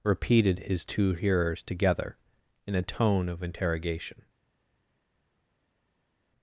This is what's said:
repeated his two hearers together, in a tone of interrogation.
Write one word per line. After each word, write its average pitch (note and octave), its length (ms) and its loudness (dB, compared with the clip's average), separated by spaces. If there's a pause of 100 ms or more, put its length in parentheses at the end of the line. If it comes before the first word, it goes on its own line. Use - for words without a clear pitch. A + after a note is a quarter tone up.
repeated G#2 580 4
his F#2 220 -2
two G2 300 0
hearers F2 480 0
together, F#2 560 0 (480)
in G2+ 80 -4
a F#2 80 2
tone F#2+ 480 0
of F2 140 -6
interrogation. E2 800 -4 (2250)